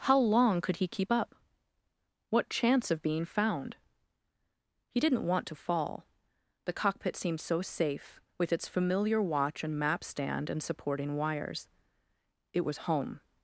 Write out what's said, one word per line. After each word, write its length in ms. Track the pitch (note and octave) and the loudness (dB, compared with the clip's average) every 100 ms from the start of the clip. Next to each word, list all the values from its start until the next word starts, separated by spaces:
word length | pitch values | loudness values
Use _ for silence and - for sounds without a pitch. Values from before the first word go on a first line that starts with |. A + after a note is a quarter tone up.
How 120 | - C4+ | 4 4
long 440 | A#3 A3 B3 F3+ | 6 6 6 4
could 160 | - E3+ | 0 -2
he 100 | F#3 | -2
keep 260 | - F#3+ | -2 0
up? 240 | A#3+ - - _ _ _ _ _ _ _ _ _ | 0 -2 -10 _ _ _ _ _ _ _ _ _
What 180 | A3+ - | -2 0
chance 420 | - A#3 C4 - | 0 4 2 2
of 120 | D#3 | -2
being 240 | D#3 D#3 E3+ | 0 -2 -2
found? 500 | - G#3+ D#3+ C3+ - _ _ _ _ _ _ _ _ _ _ _ | 0 0 0 -6 -12 _ _ _ _ _ _ _ _ _ _ _
He 100 | A#3+ | 0
didn't 300 | D4+ A#3 F3 | 2 2 2
want 180 | F3+ - | 0 -2
to 180 | D#3 - | -10 -2
fall. 400 | E3+ D3+ - _ _ _ _ _ _ | 0 -2 -6 _ _ _ _ _ _
The 80 | - | -8
cockpit 460 | - G3+ - F#3+ - | 0 -2 0 -6 -4
seemed 240 | F3 E3 | -4 -4
so 180 | - E3+ | -2 -2
safe, 600 | F#3 - D#3 C#3+ - - _ _ | -2 -2 -2 -2 -10 -20 _ _
with 160 | F3 | -2
its 120 | E3 - | 0 -2
familiar 560 | F#3+ F3+ F#3+ G#3 A3 | 0 2 2 2 2
watch 400 | F#3+ D3 C#3+ - | 2 0 0 -2
and 160 | D#3 D3+ | -4 0
map 280 | D3 E3 - | 0 -2 -6
stand 440 | - C#3 C#3 D3+ | -6 -4 -2 -2
and 140 | D#3+ | -4
supporting 540 | - E3 - C#3 C#3+ D3 | -4 -6 -4 -4 -2 -2
wires. 500 | D3+ D3+ - - - _ _ _ _ _ _ _ _ | -2 -2 -6 -10 -12 _ _ _ _ _ _ _ _
It 80 | F3+ | -2
was 260 | D#3 D3 - | -2 -4 0
home. 320 | D#3 C3 D3 _ _ | 0 0 -8 _ _